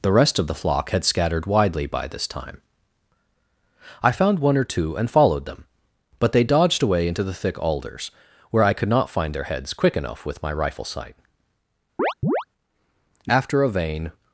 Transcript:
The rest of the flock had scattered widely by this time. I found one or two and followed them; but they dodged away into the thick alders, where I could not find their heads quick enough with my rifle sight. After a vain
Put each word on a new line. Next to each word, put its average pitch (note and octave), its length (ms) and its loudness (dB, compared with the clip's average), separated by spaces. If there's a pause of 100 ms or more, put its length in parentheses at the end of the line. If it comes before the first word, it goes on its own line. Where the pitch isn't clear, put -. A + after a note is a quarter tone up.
The G2 100 2
rest A#2+ 280 4
of E2+ 80 -2
the D2+ 80 -4
flock D2 340 -2
had F#2 160 -2
scattered E2 400 0
widely G2 400 2
by C2 220 -4
this - 200 -8
time. C2 340 -12 (1400)
I B2 100 4
found F#3+ 280 2
one C#3+ 180 4
or C3+ 60 2
two D#2+ 320 -2
and A#2+ 160 -2
followed D#2+ 340 4
them; - 200 -14 (520)
but - 140 2
they B2 120 4
dodged D#3 380 2
away F2+ 260 2
into F2 160 -2
the F#2+ 120 -4
thick - 240 -6
alders, D2+ 500 -4 (400)
where A2 140 4
I G2+ 100 4
could - 160 -2
not B2 220 2
find D#2 240 -4
their C2+ 80 -6
heads C2+ 320 -8
quick - 200 2
enough B1 300 -6
with - 160 -6
my D2+ 120 -4
rifle D2+ 320 -4
sight. - 300 -12 (2250)
After C#3 320 2
a C#3 80 2
vain E2 420 -2 (240)